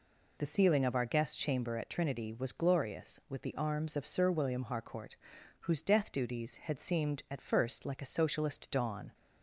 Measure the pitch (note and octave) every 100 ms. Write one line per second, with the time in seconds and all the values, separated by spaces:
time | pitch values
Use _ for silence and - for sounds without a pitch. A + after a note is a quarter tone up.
0 | _ _ _ _ C#3+ - F#3+ D3 C3 B2
1 | A#2+ D3+ D3+ - - B2+ A#2 A#2 - -
2 | D#3+ A#2 A2 A2+ C3 - E3+ F3+ A2+ F2
3 | - - _ C#3 C3 - D3+ D3+ D#3 D3
4 | - - F3+ E3 C3+ B2+ A#2 A#2+ - A2+
5 | A2 - - - - _ - D#3+ - G#3+
6 | - C#3+ A#2+ A#2+ A2+ - - D3 - E3+
7 | D3 D3 - C#3 - G3+ A#2 - D3 C3
8 | C3 - D#3+ - D3+ - - C3+ A#2+ G2+
9 | G#2 - _ _